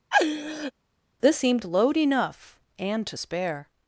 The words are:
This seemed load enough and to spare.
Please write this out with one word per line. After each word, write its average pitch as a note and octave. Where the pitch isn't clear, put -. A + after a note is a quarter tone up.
This D4
seemed B3
load G#3+
enough C4+
and G#3
to -
spare. E3